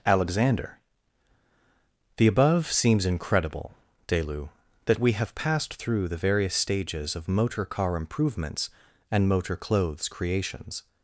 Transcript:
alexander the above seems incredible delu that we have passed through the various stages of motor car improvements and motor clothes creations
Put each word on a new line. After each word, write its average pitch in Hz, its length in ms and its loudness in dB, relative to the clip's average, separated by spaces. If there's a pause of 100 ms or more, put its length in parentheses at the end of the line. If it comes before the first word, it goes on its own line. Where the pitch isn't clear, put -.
alexander 98 760 2 (1400)
the 113 80 6
above 147 460 4
seems 107 340 4
incredible 87 720 0 (320)
delu 73 420 -4 (360)
that 110 120 4
we 120 140 4
have 104 240 -4
passed - 400 -4
through 107 320 -2
the 82 100 -4
various 98 380 0
stages 85 600 -2
of 80 120 -8
motor 101 380 0
car 92 300 -2
improvements 82 760 -4 (400)
and 101 180 4
motor 92 260 0
clothes 85 540 -2
creations - 760 -6 (200)